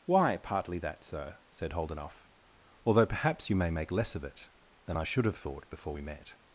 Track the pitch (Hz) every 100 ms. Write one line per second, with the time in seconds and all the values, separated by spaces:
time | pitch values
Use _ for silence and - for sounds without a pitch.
0 | - 190 160 90 - 98 90 87 80 -
1 | - 80 69 - _ - 82 87 78 76
2 | 76 - - _ _ - - - 117 110
3 | 110 - 151 156 - 95 87 82 78 92
4 | 113 82 71 - - _ _ _ - 80
5 | 78 - 113 - 76 69 - - - 73
6 | 73 71 - - _